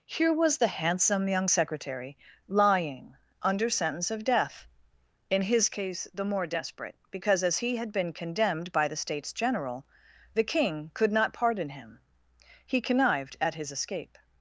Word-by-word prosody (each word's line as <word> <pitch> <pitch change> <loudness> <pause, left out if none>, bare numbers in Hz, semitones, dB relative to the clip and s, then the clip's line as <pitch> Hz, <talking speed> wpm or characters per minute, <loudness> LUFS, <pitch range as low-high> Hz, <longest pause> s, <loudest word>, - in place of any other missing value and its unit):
Here 325 0 +2
was 320 -1 +3
the 240 - +4
handsome 185 +2 +2
young 190 0 +1
secretary 145 -7 0 0.3
lying 185 -10 +2 0.2
under 195 +5 +1
sentence 175 -5 0
of 220 -1 -4
death, 250 +1 +1 0.6
in 195 0 +3
his 220 +2 +4
case 190 -3 -5
the 195 - -4
more 195 -3 -1
desperate 165 0 -6 0.2
because, 190 0 +1
as 175 -1 +3
he 245 +1 -1
had 230 -2 -5
been 185 -5 -2
condemned 170 +1 -1
by 155 -2 +3
the 155 - -8
States 150 -2 -4
General, 140 - -2 0.5
the 225 - +4
King 180 - -1
could 220 -1 +2
not 220 +1 +3
pardon 220 -11 0
him, 115 -5 -16 0.7
he 260 - +1
connived 235 - +1
at 165 -1 +1
his 155 -2 -7
escape. 140 - -6
190 Hz, 160 wpm, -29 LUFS, 155-220 Hz, 0.7 s, the